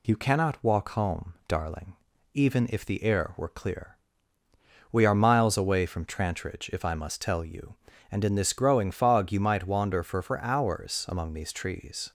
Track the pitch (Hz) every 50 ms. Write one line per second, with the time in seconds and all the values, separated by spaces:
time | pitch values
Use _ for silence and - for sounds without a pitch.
0 | _ - 107 - - 131 135 151 165 156 135 - - 113 107 101 - - - 110
1 | 104 98 82 80 82 90 - _ _ - 90 78 78 78 82 - 87 95 95 _
2 | _ _ _ _ _ _ _ 143 139 135 - 127 120 - - 104 - - 98 -
3 | - 110 107 92 76 - - - 80 82 _ - - 98 82 80 - - - _
4 | _ _ _ _ _ _ _ _ _ _ _ _ _ _ _ - _ _ - 113
5 | 110 104 104 101 107 117 120 117 113 107 - 107 95 95 98 92 90 - - 87
6 | 82 - - - 98 87 82 - - 80 - - - - - 92 - 87 82 80
7 | 76 78 - - - - 92 85 82 82 85 - - - 98 _ _ - - -
8 | _ _ 98 104 101 104 101 101 95 - - - 127 139 139 120 101 92 - -
9 | 123 123 123 107 95 - 101 98 101 107 107 95 90 95 98 101 104 101 92 90
10 | 82 - - 92 87 - 131 - - 117 131 143 135 101 80 - - - - -
11 | - - 92 87 82 80 78 78 80 - - - - 95 90 - - 71 - -
12 | - -